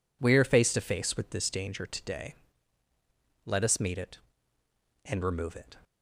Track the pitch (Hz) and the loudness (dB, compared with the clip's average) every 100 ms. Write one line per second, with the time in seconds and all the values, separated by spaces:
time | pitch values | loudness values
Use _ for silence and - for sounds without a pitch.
0 | _ _ 123 135 127 127 120 107 - 90 | _ _ 4 6 6 6 4 0 -4 -4
1 | - - - 101 - 95 98 101 107 - | -4 -6 -6 -6 -4 -4 -6 -8 -10 -10
2 | - 87 - - _ _ _ _ _ _ | -8 -8 -10 -16 _ _ _ _ _ _
3 | _ _ _ _ - 98 110 - 98 90 | _ _ _ _ -4 0 0 0 0 -2
4 | 90 - _ _ _ _ _ _ _ _ | -8 -14 _ _ _ _ _ _ _ _
5 | - 98 92 85 82 - - - _ _ | -6 -2 -2 -2 -6 -10 -20 -20 _ _